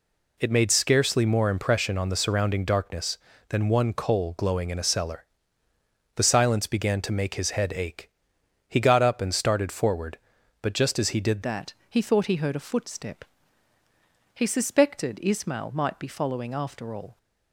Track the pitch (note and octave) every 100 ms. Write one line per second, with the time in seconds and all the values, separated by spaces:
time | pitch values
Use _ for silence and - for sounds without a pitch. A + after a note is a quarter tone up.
0 | _ _ _ _ A#2+ A#2 A2 - - C3+
1 | C#3 C3 A2+ A2+ G#2+ F#2+ - A2+ - F#2+
2 | F#2 F#2 - G2+ G#2 G2+ F#2+ G2+ - F2
3 | - - _ _ _ G#2+ G#2+ A#2 A#2+ -
4 | - G#2+ E2+ E2+ G2 F#2 F2 F2 E2+ G2+
5 | E2+ D#2+ _ _ _ _ _ _ _ _
6 | _ - A2+ A#2+ B2 A2 - G#2+ G#2 G2+
7 | - G2+ G2 - F#2 - F#2+ - F2 -
8 | - _ _ _ _ _ _ B2+ B2+ B2
9 | B2 - F#2+ F2+ - G#2 G2 - A2 F2
10 | E2 - _ _ _ _ G#2+ - C3+ -
11 | G#2+ A2 G#2 G#2 B2 G#2 - - _ A#3+
12 | - G#3+ G3+ F3 D3 C#3+ - A#3+ - -
13 | A2 - - _ _ _ _ _ _ _
14 | _ _ _ - A#3 B3+ A#3 - C#4+ -
15 | C3+ G#2+ - G#3 - A#2+ G#2+ C#3 C#3+ -
16 | C3+ - C#3+ B2+ A#2+ C3+ C#3 - A2+ G#2+
17 | G2+ - _ _ _